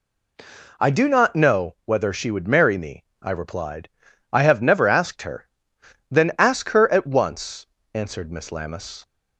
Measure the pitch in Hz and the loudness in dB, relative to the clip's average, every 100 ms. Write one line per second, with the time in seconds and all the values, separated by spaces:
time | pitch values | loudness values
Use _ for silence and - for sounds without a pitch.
0 | _ _ _ - - - - _ 135 143 | _ _ _ -20 -20 -20 -20 _ 0 2
1 | 285 262 240 156 151 101 85 _ - 110 | 2 2 2 4 4 4 -2 _ -2 0
2 | 101 95 123 101 87 147 147 98 78 65 | 0 -4 -4 -4 0 2 2 0 -8 -14
3 | _ _ - 90 87 90 78 78 82 _ | _ _ -8 -8 -8 -8 -8 -10 -16 _
4 | _ _ _ 123 147 123 123 190 107 131 | _ _ _ 2 4 4 2 2 4 2
5 | 175 - - 64 _ _ _ _ _ _ | -2 -10 -14 -14 _ _ _ _ _ _
6 | _ 143 165 - 220 262 - 214 220 190 | _ 0 2 2 0 0 0 2 4 2
7 | 143 131 92 - - - _ _ _ 110 | 0 0 0 -6 -14 -16 _ _ _ -8
8 | 104 - 80 82 - 82 78 85 - - | -8 -10 -10 -12 -10 -10 -10 -12 -14 -18
9 | _ _ _ | _ _ _